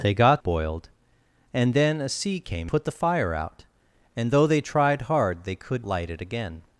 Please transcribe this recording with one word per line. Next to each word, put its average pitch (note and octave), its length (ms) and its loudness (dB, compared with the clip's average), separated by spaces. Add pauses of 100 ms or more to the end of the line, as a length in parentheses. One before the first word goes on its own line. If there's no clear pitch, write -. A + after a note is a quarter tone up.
They G2+ 140 2
got C3 280 4
boiled, E2 460 -2 (600)
and B2 220 2
then D3+ 280 2
a C3+ 80 -4
sea G3 300 -4
came E2+ 320 -6
put D3 180 0
the D3+ 80 -4
fire E3 400 -2
out, D#2 320 -6 (500)
and A#2 160 -2
though C#3+ 160 6
they D3+ 140 2
tried C#3+ 420 0
hard, G#2 420 0
they F#2+ 120 -4
could A#2+ 320 -6
light F2+ 240 -4
it E2 120 -8
again. F#2 420 -8 (160)